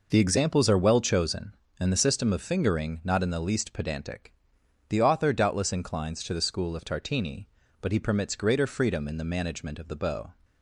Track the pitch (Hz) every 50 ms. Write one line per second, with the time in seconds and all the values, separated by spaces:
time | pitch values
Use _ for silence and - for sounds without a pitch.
0 | _ _ - 107 104 90 92 117 147 156 - 147 127 110 104 92 87 104 117 123
1 | 117 - - 92 85 82 - - - 101 - _ _ _ _ _ 92 92 92 -
2 | - 139 127 - 123 110 95 82 - - 175 190 160 110 85 78 78 78 82 80
3 | 82 92 92 95 92 90 85 82 82 92 110 110 - - - - 82 80 76 69
4 | - - - - _ - _ _ _ _ _ _ _ _ _ _ _ _ 107 107
5 | 117 135 160 - - 151 127 - 107 101 - 98 98 - 98 90 90 - - 80
6 | 78 80 80 - - - 90 82 - - - 98 90 85 82 82 - - 80 78
7 | - - 147 135 95 76 67 - - _ _ _ _ _ _ _ - 95 98 104
8 | - - 104 101 98 - - - 101 104 123 139 143 127 - - 131 113 87 78
9 | 73 73 78 80 80 82 87 90 87 85 78 - - 76 73 78 80 - 78 76
10 | 90 82 71 55 55 - - _ _ _ _ _